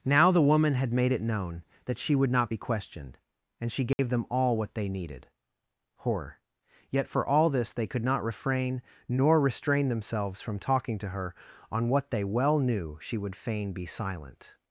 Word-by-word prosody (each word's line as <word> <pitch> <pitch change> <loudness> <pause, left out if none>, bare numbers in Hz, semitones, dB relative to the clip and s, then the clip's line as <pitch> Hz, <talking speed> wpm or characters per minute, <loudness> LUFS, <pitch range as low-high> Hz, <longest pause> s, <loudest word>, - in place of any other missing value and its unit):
Now 150 +7 +7
the 175 -2 +6
woman 155 0 +5
had 130 -2 0
made 125 +1 +3
it 130 - +1
known 95 -7 -3 0.2
that 125 - -3
she 150 - +1
would 135 -2 +3
not 120 -3 +2
be 115 - -3
questioned, 95 - -6 0.4
and 120 0 -3
she 130 +2 -1
gave 135 0 0
them 120 -2 0
all 125 -2 +2
what 110 -1 -4
they 105 -3 -3
needed; 85 -9 -8 0.7
horror - - -4 0.5
yet, 135 0 +1
for - - -1
all 155 +4 +5
this, 125 -6 0
they 115 -3 -2
could 125 -3 -3
not 135 +1 +1
refrain 130 +2 -2 0.3
nor 145 +6 +5
restrain 140 +1 +2
themselves 105 -4 -3
from 105 -3 -5
talking 120 -2 0
to 100 -1 -6
her 95 -2 -6 0.4
on 115 +2 0
what 140 +1 +1
they 105 -5 -1
well 130 +9 +2
knew 100 - -1
she 115 - -5
would 100 -2 -5
fain 105 -3 -4
be 90 -2 -7
silent. 80 -10 -7
120 Hz, 190 wpm, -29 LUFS, 100-135 Hz, 0.7 s, Now